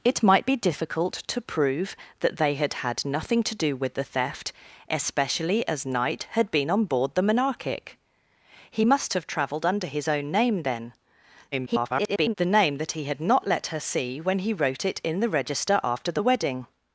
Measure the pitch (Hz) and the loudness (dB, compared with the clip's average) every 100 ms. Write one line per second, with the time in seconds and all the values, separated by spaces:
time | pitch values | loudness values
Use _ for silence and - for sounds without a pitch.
0 | 247 - 202 190 - 269 185 - 160 - | 2 4 6 6 4 2 2 0 -4 0
1 | 175 - - 247 - - 139 139 190 - | -2 -4 -6 -6 -4 0 2 2 -4 -8
2 | - _ 160 151 151 139 143 - 123 120 | -20 _ -2 2 0 2 -2 -2 -4 -2
3 | 143 139 - 233 220 214 156 131 131 - | -2 -4 0 0 0 -2 -2 0 -2 -2
4 | 139 135 131 - - - - - - 151 | -4 -2 -2 -4 -12 -14 -20 -20 -6 -4
5 | - - 139 - 165 220 - 147 135 127 | -2 0 0 0 0 0 0 -4 -2 0
6 | 127 120 - - 226 151 139 202 202 127 | 0 -2 -4 0 2 0 2 0 2 2
7 | 139 185 202 220 269 - 143 - - - | 2 2 2 2 0 -2 -6 -6 -10 -20
8 | _ _ _ _ _ - - - 220 277 | _ _ _ _ _ -20 -8 2 4 4
9 | - 185 - - 139 156 170 202 165 147 | 2 -4 -2 -4 -2 0 0 0 -2 -2
10 | 147 147 143 185 240 202 135 117 117 - | 0 0 0 2 2 0 -2 -4 -8 -14
11 | _ _ _ - - 135 127 233 240 127 | _ _ _ -20 -6 -6 -2 -2 0 -2
12 | 208 202 240 208 180 208 165 143 156 160 | -2 0 0 2 2 4 2 0 -6 -6
13 | 143 139 165 254 - 170 - 156 - 160 | -6 -4 2 2 2 -2 -2 -6 -4 -4
14 | 123 131 170 190 196 190 139 135 190 - | -4 -4 -2 0 -2 0 0 0 -4 -4
15 | 165 170 226 156 131 143 - 202 120 120 | -4 -2 0 0 0 -4 2 2 2 -2
16 | - 165 208 254 156 127 123 _ _ | -2 0 2 2 0 -4 -8 _ _